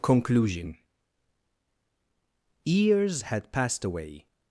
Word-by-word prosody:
CONCLUSION 110 -10 +1 1.9
Years 200 -2 +3
had 105 -3 -6
passed 125 -5 -1
away. 80 -5 -8
120 Hz, 65 wpm, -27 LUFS, -, 1.9 s, Years